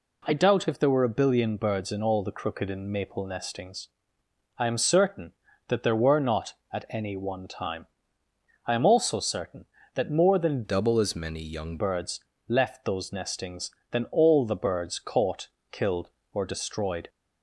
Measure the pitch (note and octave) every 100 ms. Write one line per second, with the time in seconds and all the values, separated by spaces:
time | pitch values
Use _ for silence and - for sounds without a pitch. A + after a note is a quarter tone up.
0 | _ _ - D3+ F#3+ G3 - C#3 C#3+ C3
1 | B2 A2 C#3 B2 A2+ G#2 G#2+ G2 F#2 G#2
2 | A2 G#2+ G2+ - G#2+ - G2 F#2+ G2 G2+
3 | F#2+ - F#2+ F#2 - - F#2 F#2+ - _
4 | _ _ _ _ _ - A#2+ A#2 - F3
5 | G3 - E2+ _ _ _ - A#2+ B2 A2+
6 | B2+ D3+ C3 G#2 - - _ G#2 - A2+
7 | G#2 F#2+ G2 F#2 F#2+ - F2 E2 E2+ _
8 | _ _ _ _ _ _ - A#2 D#3 A#3
9 | - G#2+ - F#2+ E2 F2+ - _ _ -
10 | C#3+ D3+ F3+ F#3+ D#3+ C#3 G#2+ G2 A2 A#2
11 | G2+ E2 E2 D#2+ D#2 D#2 E2 D#2+ G2+ F2+
12 | F2+ - _ _ - A#2+ B2+ - - F#2+
13 | - F#2+ F2 - F#2 F2+ - _ _ A#2+
14 | A#2 - D#3+ D3+ A2+ G2 G2+ F2+ E2+ -
15 | - C3 G2 F2 - _ _ - G#2+ F2+
16 | E2+ _ _ G#2 F#2 - - - G2+ F2
17 | E2+ _ _ _